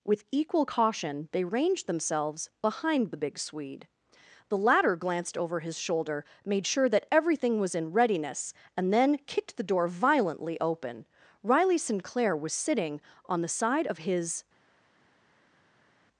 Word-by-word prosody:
With 210 +1 +1
equal 305 +2 +1
caution 185 - 0
they 180 +2 +1
ranged 310 - 0
themselves 155 -3 -2
behind 240 - 0
the 160 - -8
big 150 -1 -5
Swede. 145 -3 -8 0.6
The 205 - 0
latter 245 - +5
glanced 175 0 -4
over 175 0 -2
his 165 -1 -8
shoulder, 155 -4 -2 0.2
made 200 -2 -1
sure 265 +4 +3
that 205 -3 +2
everything 300 -8 +3
was 185 -3 -1
in 160 -2 -3
readiness, 205 -9 +1 0.2
and 185 +2 +1
then 270 +5 +5
kicked 415 0 -5
the 235 - -3
door 180 -5 +1
violently 175 - +1
open. 130 -9 -4 0.4
Riley 335 - +5
Sinclair 225 - -1
was 155 +1 -5
sitting 160 - -1 0.3
on 180 -2 -1
the 170 - -3
side 260 - +1
of 160 - -4
his 170 -1 -2
185 Hz, 145 wpm, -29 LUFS, 165-245 Hz, 0.6 s, latter